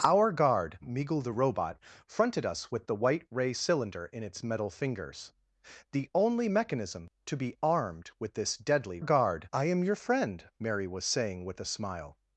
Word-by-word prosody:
Our 210 +4 +8
guard, 150 -3 +3
Migul 140 +5 -2
the 120 -2 -4
Robot, 130 +2 +1 0.3
fronted 230 +2 +2
us - - -4
with - - -4
the - - 0
white 130 +10 +2
ray 130 0 0
cylinder 115 - 0
in 115 - -10
its 100 0 -10
metal 110 -3 -2
fingers 135 -4 -6 0.6
the 140 -1 -2
only 230 +4 +4
mechanism 125 - -1 0.2
to 155 - -3
be 125 -3 -4
armed 150 - +1
with - - -7
this - - 0
deadly 125 -13 +1
guard. - - +3
"I 140 - +2
am 180 +1 +3
your 205 +2 +3
friend," 205 - 0
Mary 105 -4 -1
was 90 0 -6
saying 100 -9 0
with 95 -1 -8
a - - -4
smile. 85 -9 -6
130 Hz, 175 wpm, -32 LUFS, 100-165 Hz, 0.6 s, Our